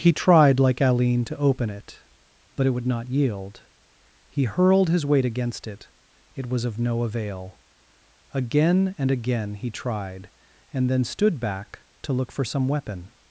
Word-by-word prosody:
He 170 - +7
tried, 150 -5 +6
like 130 -1 +3
Aline, 125 -2 +3
to - - -8
open 135 -5 +1
it, 100 0 -13 0.6
but 135 - 0
it 135 - +3
would 125 0 -4
not 125 0 -3
yield. 105 -8 -2 0.7
He 140 - -1
hurled 185 - +4
his 170 -3 +1
weight 145 -3 +3
against 120 -1 -4
it; 105 -1 -13 0.4
it 130 -2 -8
was 125 -1 -2
of 115 -2 -5
no 120 0 -1
avail. 100 -5 -6 0.7
Again 160 +9 +2
and 135 -2 0
again 120 -5 -2
he 105 +4 -7
tried 100 -5 -7 0.4
and 130 -1 0
then 130 0 +2
stood 175 - 0
back 100 -3 -7 0.2
to 140 - -4
look 130 -1 -2
for 135 - -3
some 130 +2 -2
weapon. 105 -10 -5
125 Hz, 165 wpm, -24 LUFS, 110-140 Hz, 0.7 s, He